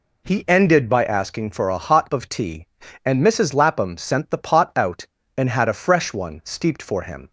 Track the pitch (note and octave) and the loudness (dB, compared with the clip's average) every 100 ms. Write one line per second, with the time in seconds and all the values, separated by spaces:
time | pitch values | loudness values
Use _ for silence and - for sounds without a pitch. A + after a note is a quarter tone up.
0 | _ _ - F#3+ - F3+ G3 D#3 A2+ B2 | _ _ -4 -4 2 4 6 4 4 0
1 | - G#2 G2 - G#2+ - G2 F#2 - D#3 | 2 -2 -4 -6 -8 -4 -2 -2 2 2
2 | - C3+ - - F#2+ D#2+ - _ - - | 2 -6 -6 -6 -6 -8 -16 _ -20 -6
3 | B2+ C3 F#3+ A3 E3+ C3+ D#3 D#3 F#2+ E2+ | -2 2 2 2 0 2 2 2 -4 -6
4 | - C3+ - - - D#3+ E3 - G2 - | -4 -4 -4 -8 2 2 2 0 -2 -4
5 | - _ _ - C3 B2 A2 G#2 - F3 | -18 _ _ -4 -2 0 0 0 0 0
6 | - G2+ F2 D#2 - - E3+ - - G2 | 0 -8 -10 -12 -14 -4 -4 -4 -6 -6
7 | E2+ C#2+ - | -6 -14 -14